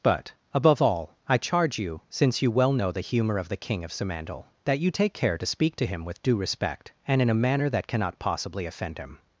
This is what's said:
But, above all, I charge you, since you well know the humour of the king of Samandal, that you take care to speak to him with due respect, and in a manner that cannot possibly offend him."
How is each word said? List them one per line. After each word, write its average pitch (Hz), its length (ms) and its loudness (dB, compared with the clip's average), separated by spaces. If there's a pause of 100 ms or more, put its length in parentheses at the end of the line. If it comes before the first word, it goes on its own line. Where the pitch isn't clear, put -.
But, - 300 2 (200)
above 143 280 6
all, 90 340 0 (120)
I 131 100 4
charge 170 420 0
you, 85 300 -4
since - 320 0
you 127 100 2
well 127 220 4
know 101 180 0
the 92 100 -4
humour 110 360 0
of 87 120 -4
the 98 80 -4
king 92 260 -4
of 82 80 -10
Samandal, 82 540 -6 (200)
that 139 140 0
you 175 120 2
take 202 220 0
care 90 240 0
to - 80 -6
speak - 320 0
to 131 80 0
him 85 200 -6
with 85 180 -8
due 123 120 4
respect, 90 560 -4 (160)
and 135 140 2
in 120 80 4
a 113 60 4
manner 135 340 0
that 107 180 -2
cannot 101 320 -2
possibly 92 460 -4
offend 82 320 -8
him." 76 220 -12 (220)